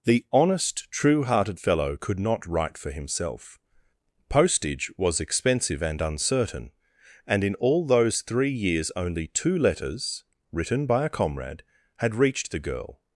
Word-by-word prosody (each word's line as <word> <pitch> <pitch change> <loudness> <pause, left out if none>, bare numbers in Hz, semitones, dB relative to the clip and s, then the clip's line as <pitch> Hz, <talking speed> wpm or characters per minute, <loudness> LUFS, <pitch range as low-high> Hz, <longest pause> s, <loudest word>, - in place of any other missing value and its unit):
The 120 0 +4
honest, 165 +7 +3
true 145 0 +3
hearted 105 -7 +1
fellow 70 0 0
could 100 -2 -5
not 110 -1 -1
write 80 -2 -2
for 75 - -8
himself, 75 -1 -6 0.7
postage 70 -4 +3
was - - +1
expensive 125 -8 +1
and 80 -2 -3
uncertain, 80 - -1 0.6
and 100 -1 +2
in 100 0 0
all 145 - +2
those 120 -5 +4
three 130 +4 0
years 90 - -1
only 85 -3 -4
two 170 - 0
letters, - - -1 0.3
written 115 - -2
by 120 +3 +2
a - - -1
comrade, 70 - -4 0.3
had 115 -2 -1
reached 135 +2 +2
the - - -4
girl. - - -8
110 Hz, 145 wpm, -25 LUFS, 80-130 Hz, 0.7 s, The